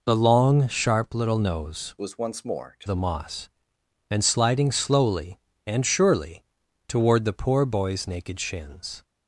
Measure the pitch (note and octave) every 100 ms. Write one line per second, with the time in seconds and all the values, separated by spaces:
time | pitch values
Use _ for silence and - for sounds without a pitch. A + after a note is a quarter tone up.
0 | - A2+ A#2 A#2+ C3 C#3+ C3 - A#2+ G#2+
1 | - A#2 A2+ A2 G2 E2 D2+ D#2+ - -
2 | G2+ - A2+ G#2+ A#2+ D#2 C2 _ - F#2
3 | F2+ E2 - - - _ _ _ _ _
4 | _ G#2+ - - A#2 B2+ C#3+ - - C#3
5 | B2 F2+ E2+ F#2+ _ _ - A2+ B2+ -
6 | F#3+ A#2 D2+ G2 _ _ _ _ - A#2
7 | A#2 A#2 A2 - - C3+ C3+ G#2+ F#2+ F#2+
8 | - F2+ - F#2 - F2+ D2 D2 - -
9 | _ _